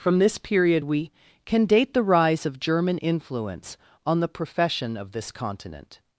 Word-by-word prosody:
From 180 -1 +3
this 205 +4 +3
period 175 -6 +2
we 150 +1 -3 0.3
can 225 0 +2
date 215 +5 +4
the 250 - +3
rise 165 -5 +3
of 135 -4 -4
German 170 +5 0
influence 130 - -5 0.3
on 165 +2 +1
the 170 - -1
profession 165 -8 -2
of 100 -2 -11
this 110 -1 -8
continent. 95 -7 -11
165 Hz, 165 wpm, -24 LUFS, 130-180 Hz, 0.3 s, date